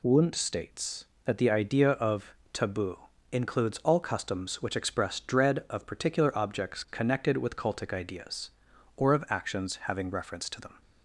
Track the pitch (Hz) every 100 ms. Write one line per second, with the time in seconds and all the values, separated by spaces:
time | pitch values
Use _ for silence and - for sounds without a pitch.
0 | 123 135 165 - - 87 - - - -
1 | - _ - 104 120 107 101 135 139 139
2 | 110 104 - - _ - 110 104 98 90
3 | - _ _ 127 117 135 113 - - 170
4 | - 110 - 92 92 - 113 123 - -
5 | 98 - - 127 135 139 - 104 - -
6 | 165 160 147 107 104 101 95 - - -
7 | 117 135 - 135 120 - 110 - 98 92
8 | 90 90 - - - _ _ - _ -
9 | 135 147 - 98 - 101 95 - - 95
10 | 92 92 - 87 - - - - _ _